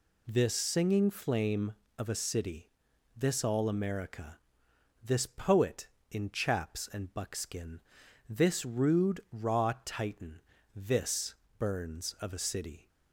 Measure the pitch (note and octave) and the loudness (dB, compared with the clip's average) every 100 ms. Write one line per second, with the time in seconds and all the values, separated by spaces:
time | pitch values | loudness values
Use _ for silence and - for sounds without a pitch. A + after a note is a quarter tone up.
0 | _ _ - A2+ A#2+ - - E3+ F3+ G3 | _ _ -2 2 2 0 0 2 4 4
1 | G3+ - - A#2 G#2+ G#2 G#2+ - _ - | 4 0 0 2 2 0 -2 -6 _ -10
2 | A2 G#2+ - A#2 G2 D#2+ - _ _ _ | -4 -2 0 -2 -2 -8 -16 _ _ _
3 | _ A#2 C3+ C3 A#2 G#2+ A2 G#2 G2+ G2 | _ -2 -2 0 2 2 2 0 0 -2
4 | F#2 - D2+ - _ _ _ _ _ _ | -6 -10 -14 -18 _ _ _ _ _ _
5 | A2+ B2+ - - - F#3+ F#2+ - - _ | 0 0 0 -4 4 6 6 0 -18 _
6 | _ A2 G2+ - - A2 D#2+ - - G#2 | _ -6 -4 -2 0 0 -2 -10 -8 -8
7 | F#2+ - F#2+ - - F2+ E2 E2 _ - | -6 -8 -8 -8 -8 -8 -10 -12 _ -20
8 | - - - A2 F3+ - C3 A#2 C#3 E3+ | -20 -20 -12 2 2 4 -4 2 4 6
9 | F#3+ F3+ _ A2+ A2+ A2+ A2+ A#2 - - | 4 -2 _ -4 2 4 2 0 -8 -4
10 | G#2+ G2 E2 E2+ _ _ _ G#2 G2 B2 | -4 -4 -14 -14 _ _ _ -12 0 0
11 | - - - - _ _ G#2+ F#2 E2+ D#2+ | 2 -4 -6 -10 _ _ -2 -2 -4 -6
12 | - - G2+ F#2 - G2 E2 D2+ _ _ | -8 -8 -8 -4 -4 -4 -6 -12 _ _
13 | _ | _